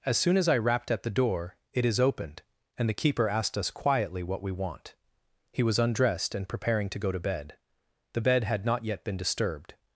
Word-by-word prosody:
"As 125 Hz, -3 st, +2 dB
soon 175 Hz, +1 st, +4 dB
as 185 Hz, -2 st, +3 dB
I 160 Hz, -, +6 dB
rapped 120 Hz, +1 st, +1 dB
at 115 Hz, -5 st, 0 dB
the 115 Hz, -, -2 dB
door 100 Hz, -7 st, 0 dB, 0.2 s
it 125 Hz, -1 st, +1 dB
is 115 Hz, -2 st, +2 dB
opened, 125 Hz, -, +1 dB, 0.4 s
and 120 Hz, -2 st, +1 dB
the -, -, +1 dB
keeper 120 Hz, -2 st, +2 dB
asked 110 Hz, -1 st, -1 dB
us -, -, 0 dB
quietly 90 Hz, 0 st, 0 dB
what 95 Hz, +2 st, -4 dB
we 100 Hz, -1 st, -4 dB
want. 95 Hz, -5 st, -7 dB, 0.6 s
He -, -, -1 dB
was 115 Hz, -3 st, +3 dB
undressed 120 Hz, -5 st, +2 dB
and 95 Hz, -1 st, -5 dB
preparing 105 Hz, -3 st, -1 dB
to 100 Hz, -, -6 dB
go 100 Hz, -2 st, 0 dB
to 95 Hz, -, -4 dB
bed. 85 Hz, -5 st, -5 dB, 0.6 s
The 115 Hz, -, -1 dB
bed 125 Hz, +1 st, +4 dB
had 105 Hz, -1 st, -2 dB
not 120 Hz, 0 st, +1 dB
yet 110 Hz, -2 st, -4 dB
been 100 Hz, -4 st, -4 dB
disturbed. 90 Hz, -4 st, -2 dB
110 Hz, 215 wpm, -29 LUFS, 95-120 Hz, 0.6 s, I